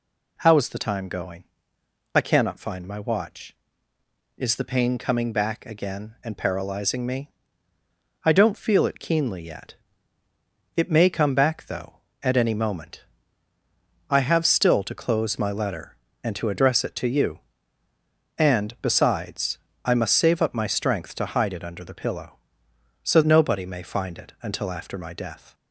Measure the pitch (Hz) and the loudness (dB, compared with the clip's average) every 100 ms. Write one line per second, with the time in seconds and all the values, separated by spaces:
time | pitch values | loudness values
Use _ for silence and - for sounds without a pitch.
0 | _ _ _ _ 165 160 - - - 101 | _ _ _ _ 4 4 2 -6 -2 -4
1 | 95 92 87 85 - _ _ _ _ _ | -4 -8 -8 -12 -18 _ _ _ _ _
2 | _ 151 - 143 110 - - 92 90 104 | _ 0 2 2 2 -2 -8 -8 -8 -8
3 | 107 107 80 - - _ _ _ _ _ | -2 -4 -4 -14 -20 _ _ _ _ _
4 | _ _ _ _ 120 - 127 127 123 123 | _ _ _ _ -4 -4 -2 0 0 0
5 | - 120 120 110 104 110 117 107 98 98 | -2 0 0 0 -2 -4 -12 -8 -6 -6
6 | 107 - 117 107 101 95 98 98 101 127 | -10 -10 -10 -2 -2 0 -2 -4 -4 -4
7 | 123 131 139 _ _ _ _ _ _ _ | -4 -6 -8 _ _ _ _ _ _ _
8 | _ _ 160 160 214 - - 196 113 - | _ _ 4 6 6 4 2 4 4 -2
9 | - 160 135 92 82 80 - - _ _ | 0 0 2 -4 -8 -12 -16 -20 _ _
10 | _ _ _ _ _ _ _ - 170 156 | _ _ _ _ _ _ _ -4 2 4
11 | 180 - 147 135 147 160 - 85 - _ | 4 4 2 2 0 -2 -10 -10 -10 _
12 | _ _ 127 127 117 107 110 90 73 - | _ _ 0 2 2 0 -2 -4 -10 -20
13 | _ _ _ _ _ _ _ _ _ _ | _ _ _ _ _ _ _ _ _ _
14 | _ 139 131 165 160 - 190 120 - - | _ 0 2 0 2 2 4 2 0 -6
15 | - 110 110 - 101 101 104 85 - _ | -2 0 0 -2 -2 -2 -4 -6 -12 _
16 | _ _ 117 98 113 95 131 123 104 - | _ _ -6 -2 -4 2 2 2 -4 -4
17 | 123 139 104 80 _ _ _ _ _ _ | -2 0 -2 -4 _ _ _ _ _ _
18 | _ _ _ - 156 117 104 - 123 - | _ _ _ 2 2 2 -2 -4 -2 2
19 | 139 92 87 - - - _ _ - 123 | 2 0 -6 -8 -8 -10 _ _ 0 0
20 | 113 - 165 165 165 117 107 - 139 101 | 2 2 2 2 0 -2 -4 -2 -2 -2
21 | - - 101 - 107 90 87 87 87 - | -6 -8 -2 0 0 -2 -8 -10 -12 -6
22 | 123 87 80 _ _ _ _ _ _ _ | -6 -6 -10 _ _ _ _ _ _ _
23 | - 165 151 156 143 98 92 90 - 104 | 2 4 6 4 4 -2 -4 -8 -4 -4
24 | 95 85 - _ 110 - 98 87 - 95 | -4 -8 -16 _ -8 -6 -4 -6 -8 -10
25 | 85 87 90 78 - _ _ | -10 -10 -10 -12 -20 _ _